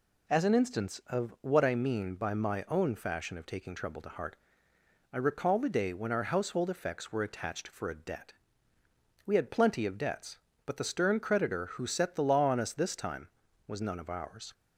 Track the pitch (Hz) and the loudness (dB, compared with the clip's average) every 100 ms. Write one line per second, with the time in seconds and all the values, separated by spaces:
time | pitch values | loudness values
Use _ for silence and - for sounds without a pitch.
0 | _ _ _ 156 190 233 247 - 98 - | _ _ _ 2 4 4 4 0 -4 -6
1 | - 123 117 - 135 147 139 120 131 113 | -4 -2 -2 -6 4 4 4 2 0 0
2 | 95 92 107 107 107 101 - 170 175 101 | -2 -2 -2 0 0 -2 0 0 0 -2
3 | - 82 - 90 - 98 92 90 92 78 | -4 -4 -6 -10 -8 -10 -8 -6 -6 -8
4 | 80 - 78 - _ _ _ _ _ _ | -12 -8 -8 -10 _ _ _ _ _ _
5 | _ 123 139 - 175 208 277 135 98 90 | _ 0 0 2 2 4 2 2 0 -2
6 | 113 117 113 175 202 175 180 180 - 87 | -2 0 2 0 0 0 -2 -2 -6 -6
7 | - 110 104 - 85 - - - 95 80 | -6 -4 -4 -4 -6 -6 -14 -6 -6 -6
8 | - 80 - - _ _ _ _ _ _ | -10 -10 -12 -20 _ _ _ _ _ _
9 | _ _ - 202 131 - 226 - 104 98 | _ _ 2 2 4 4 4 6 -2 0
10 | 139 - - - _ _ - - 135 - | -4 -4 -10 -18 _ _ -8 -4 -4 2
11 | 180 214 - 208 160 90 90 - 123 - | 2 2 2 2 2 -2 -4 -6 -4 0
12 | 135 - 139 139 143 123 113 - 180 - | 0 2 4 6 6 4 0 -2 -4 -2
13 | 92 69 - _ _ _ - 101 104 87 | -6 -6 -12 _ _ _ -10 -4 -4 -4
14 | 82 90 78 107 - _ _ | -6 -6 -6 -10 -16 _ _